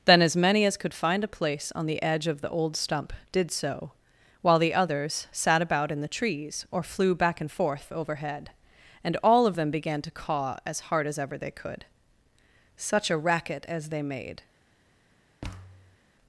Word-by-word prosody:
Then 175 Hz, -2 st, +11 dB
as 165 Hz, -2 st, +5 dB
many 195 Hz, +4 st, +6 dB
as 200 Hz, 0 st, +2 dB
could 180 Hz, -4 st, -5 dB
find 175 Hz, +6 st, +1 dB
a 215 Hz, -, -5 dB
place 150 Hz, -3 st, -2 dB
on 165 Hz, -, -3 dB
the 155 Hz, -1 st, -2 dB
edge 160 Hz, +1 st, 0 dB
of 150 Hz, -3 st, -2 dB
the -, -, -5 dB
old 160 Hz, -2 st, -2 dB
stump 155 Hz, -3 st, -2 dB, 0.2 s
did 185 Hz, -4 st, 0 dB
so, -, -, -4 dB, 0.5 s
while 170 Hz, -2 st, +7 dB
the 165 Hz, -1 st, +3 dB
others 150 Hz, -5 st, 0 dB
sat 165 Hz, -2 st, +4 dB
about 155 Hz, -3 st, 0 dB
in 145 Hz, -2 st, -4 dB
the 150 Hz, -, -5 dB
trees 155 Hz, -6 st, -3 dB
or 180 Hz, -, -1 dB
flew 190 Hz, +1 st, +1 dB
back 170 Hz, 0 st, +1 dB
and 155 Hz, -3 st, -6 dB
forth 145 Hz, -6 st, -3 dB
overhead, 150 Hz, -2 st, -6 dB, 0.5 s
and 170 Hz, -, -1 dB
all 235 Hz, +3 st, +8 dB
of 200 Hz, -6 st, +1 dB
them 155 Hz, -3 st, -1 dB
began 155 Hz, -1 st, -3 dB
to 165 Hz, -, -10 dB
caw 140 Hz, -5 st, -4 dB
as 160 Hz, -, -4 dB
hard 160 Hz, -3 st, 0 dB
as 150 Hz, +1 st, -4 dB
ever 140 Hz, -2 st, -5 dB
they -, -, -8 dB
could. -, -, -11 dB, 0.9 s
Such 210 Hz, -2 st, 0 dB
a 165 Hz, -, +3 dB
racket 165 Hz, -3 st, -1 dB
as 165 Hz, -2 st, -6 dB
they 155 Hz, -2 st, -4 dB
made! 140 Hz, -3 st, -8 dB
160 Hz, 185 wpm, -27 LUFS, 150-175 Hz, 0.9 s, Then